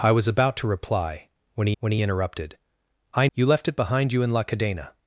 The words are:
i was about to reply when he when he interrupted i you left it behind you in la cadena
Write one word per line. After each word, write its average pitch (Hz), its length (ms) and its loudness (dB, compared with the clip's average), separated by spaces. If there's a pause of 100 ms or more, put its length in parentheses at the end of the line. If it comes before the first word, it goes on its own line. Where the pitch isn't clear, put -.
i 110 80 6
was 113 160 4
about 127 300 0
to 123 100 -4
reply 90 600 -4 (260)
when 107 140 -2
he 104 120 -2
when 107 140 -2
he 107 100 0
interrupted 92 560 -4 (560)
i 135 220 2
you 123 100 2
left 147 240 2
it 151 80 -4
behind 131 340 0
you 123 120 0
in 120 80 0
la 113 140 0
cadena 101 480 -4 (140)